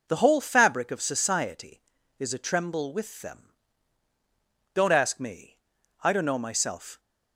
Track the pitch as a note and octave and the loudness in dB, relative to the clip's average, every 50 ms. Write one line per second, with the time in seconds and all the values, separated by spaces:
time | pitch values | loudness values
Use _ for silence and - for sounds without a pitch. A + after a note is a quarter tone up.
0 | _ _ D#3+ D#3 - C#4+ D#4 C#4+ - - - B3+ A#3 F#3+ A#2+ B2+ A#2+ - C3+ - | _ _ 0 4 4 4 4 4 0 2 4 6 6 6 4 -2 -6 -6 -8 -6
1 | - - D3 - - - F#3+ F3 C3+ G2 E2 - - D#2 - _ _ _ _ _ | -6 -4 -4 -2 0 0 0 -2 -2 -4 -8 -12 -18 -20 -20 _ _ _ _ _
2 | _ _ _ _ C#3 A#2 C3 B2 - - F#3 F3 F3 F3 E3 D#3+ D3 C#3 C#3+ G#3 | _ _ _ _ -8 -8 -8 -8 -4 -2 -2 -2 -2 -4 -6 -6 -6 -6 -6 -8
3 | G#3+ - - - - G2 - A#2+ _ _ _ _ _ _ _ _ _ _ _ _ | -8 -8 -14 -14 -14 -14 -16 -16 _ _ _ _ _ _ _ _ _ _ _ _
4 | _ _ _ _ _ _ _ _ _ _ _ _ _ _ _ F#3 F#3+ F#3+ E3 D3 | _ _ _ _ _ _ _ _ _ _ _ _ _ _ _ 2 4 6 6 4
5 | C3 - - - C3 A#2 F#2 D#2+ - _ _ _ _ _ _ _ _ _ _ _ | 4 2 -4 -6 -8 -10 -10 -14 -18 _ _ _ _ _ _ _ _ _ _ _
6 | - E3+ G3 G3+ E3 C#3+ C3+ B2 A#2 A2+ A2+ - - A#2+ F2+ E2+ - - - _ | 0 0 0 2 0 0 -2 -2 -4 -4 -4 -4 -4 -4 -6 -10 -14 -20 -20 _
7 | _ _ _ _ _ _ _ | _ _ _ _ _ _ _